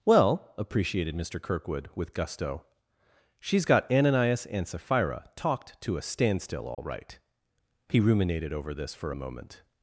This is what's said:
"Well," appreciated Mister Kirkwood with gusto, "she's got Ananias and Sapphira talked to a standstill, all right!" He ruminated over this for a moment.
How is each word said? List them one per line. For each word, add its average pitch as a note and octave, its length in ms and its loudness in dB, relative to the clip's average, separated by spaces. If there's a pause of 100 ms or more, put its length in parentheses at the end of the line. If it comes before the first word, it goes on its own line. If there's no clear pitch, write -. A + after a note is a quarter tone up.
"Well," E3 540 4
appreciated F2+ 560 -2
Mister E2+ 260 -4
Kirkwood D#2 540 -4
with F2 200 -6
gusto, D#2 520 -6 (760)
"she's F#3+ 260 0
got B2 260 4
Ananias B2+ 560 2
and F#2+ 200 -4
Sapphira - 680 -2
talked - 460 -6
to G2 140 -4
a D2 60 -6
standstill, F2+ 680 -2
all A#1+ 140 -10
right!" - 380 -10 (680)
He - 120 4
ruminated F2+ 520 4
over D2+ 220 -6
this C#2+ 220 -6
for D#2 160 -6
a C#2 120 -6
moment. B1+ 420 -12 (200)